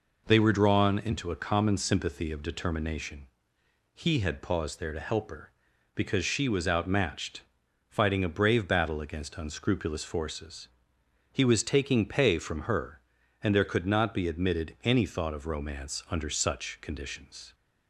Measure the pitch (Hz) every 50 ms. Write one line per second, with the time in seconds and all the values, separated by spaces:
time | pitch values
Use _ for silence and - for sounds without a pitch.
0 | _ _ _ _ _ - 110 110 107 110 101 98 104 104 101 101 101 101 98 104
1 | - 101 85 - - 87 80 - - - 104 104 107 107 101 95 - - 101 90
2 | 90 85 - - 87 78 78 73 73 85 80 - - 90 82 78 78 80 80 73
3 | - - 76 73 71 _ _ _ _ _ _ _ _ _ _ _ _ _ _ -
4 | - 165 160 127 98 85 71 69 - - 90 85 78 76 - - 87 78 76 82
5 | - - 113 110 - - 80 - - - _ _ _ _ _ _ _ _ _ -
6 | 98 - - 95 85 - - - 143 127 107 92 82 92 87 85 82 90 95 101
7 | 95 78 67 - - - - - _ _ _ _ _ _ _ _ _ _ - -
8 | 107 101 98 98 92 87 78 92 104 107 117 120 101 85 98 90 82 78 78 76
9 | 76 76 - 78 71 - - - 78 76 - - - 107 98 90 - 87 76 76
10 | - - - 87 80 76 - - 80 78 - - - _ _ _ _ _ _ _
11 | _ _ _ _ _ _ _ - 135 123 117 104 - - - 143 131 - 135 117
12 | 101 - - - 139 113 87 78 - - 85 76 - - 110 80 64 62 - -
13 | _ _ _ _ _ _ _ _ - 110 101 101 95 - - 104 85 98 104 107
14 | 113 104 - 104 87 85 80 80 92 92 85 82 82 80 - _ - 117 127 131
15 | 101 78 - - 82 80 78 76 71 80 80 76 73 73 73 69 69 69 - -
16 | - - 90 82 71 73 - - - 92 71 - - - - _ - - 76 69
17 | 69 - - - - _ - - - - _ _ _ _ _ _ _